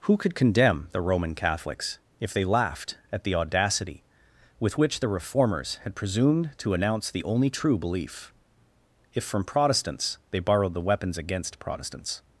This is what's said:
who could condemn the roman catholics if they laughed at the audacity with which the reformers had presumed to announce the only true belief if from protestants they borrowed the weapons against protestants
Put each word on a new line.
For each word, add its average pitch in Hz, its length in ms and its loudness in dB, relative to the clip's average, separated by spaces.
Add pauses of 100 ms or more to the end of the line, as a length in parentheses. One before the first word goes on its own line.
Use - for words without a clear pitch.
who 208 120 6
could 185 160 0
condemn 104 600 4
the 92 80 0
roman 87 340 2
catholics - 640 -4 (200)
if 104 140 -4
they 101 100 2
laughed 101 540 0 (140)
at 98 120 -6
the 95 120 0
audacity 87 680 0 (560)
with 110 160 0
which 151 240 2
the 131 80 0
reformers 98 760 0
had 98 120 -8
presumed 143 640 2
to 101 160 -2
announce 104 380 0
the 92 120 -4
only 120 280 2
true 135 260 2
belief 87 560 -6 (800)
if 123 100 -2
from 101 200 -2
protestants 127 760 0 (140)
they 98 80 -2
borrowed 98 340 2
the 87 140 -2
weapons 95 320 0
against 87 400 -6
protestants - 640 -10 (160)